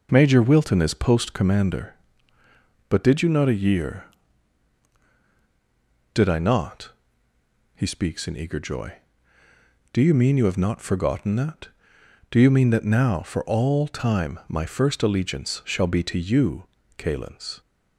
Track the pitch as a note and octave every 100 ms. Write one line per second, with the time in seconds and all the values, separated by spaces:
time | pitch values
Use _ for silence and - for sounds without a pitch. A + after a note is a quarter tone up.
0 | _ B2+ D3 C3 A#2 D#3 - F#2+ D#2+ -
1 | - A#2+ - - F#2 G2+ F#2+ C#2 - _
2 | _ _ _ _ _ _ _ _ _ G2+
3 | B2 D3+ E3+ D3+ C#3 G#2+ G2 F#2 C#2+ F#2+
4 | - _ _ _ _ _ _ _ _ _
5 | _ _ _ _ _ _ _ _ _ _
6 | _ - F#2+ D#2+ F2+ B2 D2 - - _
7 | _ _ _ _ _ _ _ _ G2 -
8 | F2 - - D2 E2 D#2 - C2 G#1 -
9 | _ _ _ _ _ _ _ _ _ A#2
10 | D#3 C#3+ B2+ C#3 G#2+ F#2 F#2+ - - F#2
11 | D2+ C2+ G#2 G#2+ D3 - - _ _ _
12 | _ _ _ A#2 C3 C3+ B2+ A2+ G#2 A2+
13 | C3 E2+ - - - A2 C3 C#3+ D3 -
14 | A#2+ G#2 D2+ E2+ - D#2+ D#2+ - C3+ -
15 | A2 G2 F2+ C#2 - - - - F2 F2+
16 | E2+ F2+ F2 C3 A2+ C2 - _ _ -
17 | E2+ C#2 - - - - _ _ _